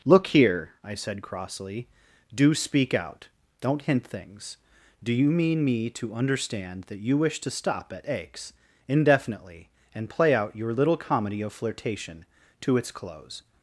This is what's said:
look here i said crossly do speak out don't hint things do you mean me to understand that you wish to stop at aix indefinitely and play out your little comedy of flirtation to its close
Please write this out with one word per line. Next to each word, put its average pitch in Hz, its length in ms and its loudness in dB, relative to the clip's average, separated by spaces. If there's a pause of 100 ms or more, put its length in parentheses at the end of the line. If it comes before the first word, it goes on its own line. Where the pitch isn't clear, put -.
look 185 240 8
here 92 440 4 (120)
i 104 120 -8
said 101 260 -8
crossly 98 680 -10 (460)
do 143 220 4
speak - 380 0
out 85 340 -4 (320)
don't 139 240 -2
hint 127 240 0
things 95 500 -14 (460)
do 117 100 -2
you 135 160 4
mean 160 340 2
me 120 280 0
to 113 220 -8
understand 107 760 -4
that 104 120 -12
you 123 180 0
wish 151 240 -2
to 131 100 -6
stop - 420 -6
at 90 160 -12
aix - 440 -8 (340)
indefinitely 120 840 2 (240)
and 110 180 -8
play 160 240 4
out 107 220 0
your 113 180 -4
little 143 240 2
comedy 104 440 -2
of 104 120 -6
flirtation 101 720 -8 (360)
to 127 160 2
its - 140 -2
close 78 520 -14 (200)